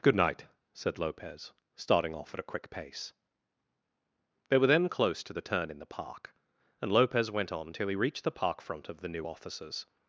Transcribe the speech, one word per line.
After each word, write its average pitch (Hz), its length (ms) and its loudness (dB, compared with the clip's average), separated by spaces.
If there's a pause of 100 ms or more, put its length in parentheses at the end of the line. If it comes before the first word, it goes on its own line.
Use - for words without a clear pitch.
"Good 135 120 8
night," 85 320 2 (260)
said - 260 -4
Lopez, 80 540 -6 (240)
starting 82 400 2
off - 160 -12
at - 80 -8
a - 100 -10
quick - 200 -8
pace. - 420 -12 (1400)
They 139 80 6
were 131 120 8
then 170 200 6
close 104 360 2
to 95 100 -12
the 92 100 -6
turn 85 300 -2
in 73 80 -12
the 73 80 -12
park, - 480 -12 (440)
and 98 120 -2
Lopez 117 400 4
went 101 200 -2
on 80 220 -6
till 101 140 -2
he 98 80 -2
reached 120 280 -2
the 160 80 -2
park - 300 -2
front 78 280 -10
of 80 100 -12
the 87 80 -8
new 82 200 -6
offices. 80 640 -12 (220)